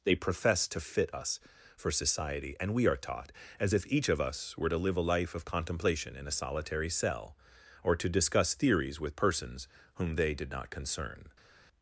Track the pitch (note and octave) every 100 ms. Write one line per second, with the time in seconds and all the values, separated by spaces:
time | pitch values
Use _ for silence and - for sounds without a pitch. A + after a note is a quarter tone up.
0 | - F2+ - F2+ A#2+ F#2+ - - - -
1 | D#2+ C2+ - - - - - - E2+ D#2
2 | C#2+ - D#2 D2 C#2+ - F#2+ A#2 G#2+ C#2
3 | - B1 - - - - G2+ G#2 - D3
4 | C#3 D2 C2+ C#2 - - D#2+ E2 F#2+ F2+
5 | E2+ F2 F2+ F2 - F2 E2+ E2+ F#2 D#2
6 | - C2 C#2+ C#2+ B1+ D2+ D#2 D#2 E2 -
7 | G#2 A#1 G#1 - - - - - F2 F2
8 | F#2 F2+ E2+ G#2+ F2 - C#3+ F2+ C#2 D2
9 | D2 - G2+ E2 A#1+ B1+ - - - -
10 | F2 D#2+ D#2 D2 C#2 C2 - - C#2+ -
11 | C2 - - _ - - - _